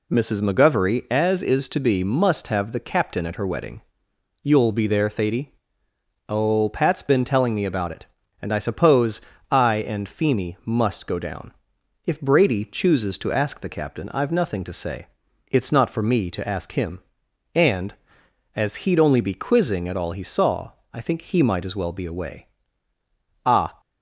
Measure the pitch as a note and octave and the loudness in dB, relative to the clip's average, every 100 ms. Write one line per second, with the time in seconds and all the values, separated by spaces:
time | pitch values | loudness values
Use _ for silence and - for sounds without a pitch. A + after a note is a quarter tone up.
0 | _ A#2+ G#2+ G#2 G2+ G2 D3+ B2 F#2 B2 | _ 0 2 0 0 4 4 4 0 -2
1 | - B2+ F3 F#3 - C3 C3+ D3 B2+ F#2+ | -2 0 0 -2 0 -2 -2 -2 0 0
2 | F#2+ C3 G3 D#3 - G#2 G2+ A#2 - F3+ | 0 2 2 0 -2 -2 -2 -6 -4 -2
3 | - F#2 E2 F2 G2 E2 G#1+ A#1+ _ _ | -2 -4 -6 -4 -4 -4 -8 -14 _ _
4 | _ _ _ _ C#3+ D3 A#2 G#2+ G#2+ G#2 | _ _ _ _ 2 4 4 2 0 2
5 | G#2 - G#2+ A#2 D3 _ _ _ _ _ | 0 0 -2 -2 -6 _ _ _ _ _
6 | _ _ - G#2+ A2 A2 G#2+ - D#3 F#3 | _ _ -4 0 2 2 0 2 0 0
7 | - C3 B2 C3+ B2+ G#2+ G2 F2+ F2 D#2+ | 0 0 2 2 2 0 -2 -2 -6 -8
8 | - _ _ _ G2+ G#2+ A#2 - E3 C3+ | -16 _ _ _ -4 -2 -2 4 6 6
9 | A#2 G#2+ - _ _ C3+ A#2+ G#2+ - G#2 | 2 -4 -16 _ _ 2 2 0 -2 -4
10 | G2 - D#3 A2+ F2 F2 - A#2 G#2+ - | -6 -2 0 0 -2 -8 -4 0 0 -2
11 | - F2+ E2 D#2 - _ _ _ _ _ | -6 -4 -4 -10 -14 _ _ _ _ _
12 | - D3+ C3+ D3 F#3+ G#2+ A2 - F3+ C#3+ | -6 -4 2 4 4 2 -4 -2 2 2
13 | G#2 F#2 - D2 C#3+ - F2 - D2+ - | 0 -4 -2 -2 -2 -6 -10 -8 -10 -8
14 | F2 - C#3 E3+ E3+ G2 F2+ F2 E2+ B1+ | -8 -4 -2 -2 -2 -4 -6 -8 -8 -8
15 | - _ _ _ _ C3 - D3 A#2+ - | -12 _ _ _ _ -2 2 2 2 0
16 | G#2+ B2 F2+ - G#2 F#2+ - - F#2+ F#2 | 0 0 -2 -6 -6 -6 -4 -4 -4 -8
17 | _ _ _ _ _ E3 D#3+ F#2+ G2 - | _ _ _ _ _ 2 2 2 -6 -10
18 | _ _ _ _ _ - G#2 - G3 E3+ | _ _ _ _ _ -4 -4 -2 0 4
19 | D#3 B2+ G2 - - A#3+ D3 F#2 F2 F#2 | 6 4 2 -6 2 2 2 -2 -2 -4
20 | E2+ F2+ F2+ - E3+ F2+ F2+ _ _ A#2+ | -4 -6 -6 0 0 0 -8 _ _ -10
21 | - E3 - F3+ B2+ F2+ F#2 G2 E2+ F#2 | -6 -6 -2 2 2 2 -4 -4 -4 -4
22 | F2 F2 D#2 - _ _ _ _ _ _ | -8 -6 -8 -10 _ _ _ _ _ _
23 | _ _ _ _ B2 A2+ D#2+ - _ _ | _ _ _ _ 2 2 2 -8 _ _